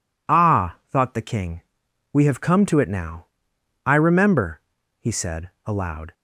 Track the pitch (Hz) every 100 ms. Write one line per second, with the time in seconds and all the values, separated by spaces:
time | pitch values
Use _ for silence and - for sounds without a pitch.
0 | _ _ - 160 170 131 87 - _ 139
1 | 127 117 - 113 87 82 _ _ _ _
2 | _ 139 147 131 - 185 202 151 101 98
3 | 82 82 _ _ _ _ _ _ 123 147
4 | 165 175 208 160 87 76 _ _ _ _
5 | 120 - 92 80 87 _ - 101 90 78
6 | 80 _